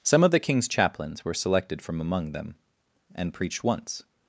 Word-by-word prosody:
Some 150 +4 +7
of 180 - +8
the 170 - +6
king's 130 -6 +1
chaplains 120 - 0
were 85 - -3
selected 95 +1 0
from 80 -1 -6
among 85 -1 -3
them, 75 - -9 0.6
and 90 -2 -5
preached - - -4
once. - - -2
95 Hz, 180 wpm, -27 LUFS, 85-130 Hz, 0.6 s, of